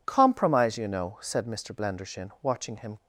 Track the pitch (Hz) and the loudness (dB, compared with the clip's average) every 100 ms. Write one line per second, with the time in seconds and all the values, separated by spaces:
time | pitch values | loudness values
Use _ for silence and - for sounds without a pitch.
0 | - - 262 247 185 135 117 113 107 95 | 0 6 6 6 4 4 4 0 -2 -2
1 | 90 104 - 127 110 110 - 104 104 92 | -4 -6 -4 -4 -2 -8 -10 -6 -4 -4
2 | 95 - 95 - 139 123 - 107 113 107 | -10 -10 -12 -4 -4 -2 -6 -10 -12 -12